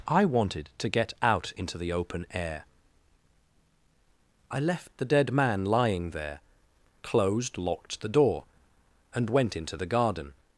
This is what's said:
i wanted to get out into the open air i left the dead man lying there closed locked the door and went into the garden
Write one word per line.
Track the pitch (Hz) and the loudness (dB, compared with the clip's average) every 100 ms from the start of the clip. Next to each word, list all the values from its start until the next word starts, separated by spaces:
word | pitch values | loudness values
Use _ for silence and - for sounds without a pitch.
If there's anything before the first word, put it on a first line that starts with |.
| - | 2
i | 165 | 4
wanted | 202 123 98 80 71 - | 4 2 0 -2 -10 -6
to | 113 | -2
get | 113 113 - | 0 -2 0
out | 117 101 - | 2 2 0
into | - 90 85 | -8 -8 -4
the | 85 | -2
open | 87 87 87 85 | -2 -2 -6 -6
air | 92 82 78 - _ _ _ _ _ _ _ _ _ _ _ _ _ _ _ _ _ _ | -6 -4 -8 -12 _ _ _ _ _ _ _ _ _ _ _ _ _ _ _ _ _ _
i | 135 | -2
left | 151 175 - - | -2 -2 -8 -8
the | |
dead | 123 143 135 | 2 2 4
man | 135 131 98 | 2 2 2
lying | 98 113 120 92 85 | 2 2 2 0 -4
there | 78 76 73 _ _ _ _ _ _ | -6 -8 -12 _ _ _ _ _ _
closed | - 120 98 107 123 - | -2 2 2 0 -4 -4
locked | 90 82 - - | -4 -4 -8 -10
the | 110 | 0
door | 143 135 76 - _ _ _ _ _ _ | 4 4 2 -8 _ _ _ _ _ _
and | 120 113 | -4 2
went | 135 113 | 2 2
into | 82 82 78 | -2 -8 -8
the | |
garden | 87 120 117 85 71 - _ | -2 2 2 -2 -10 -16 _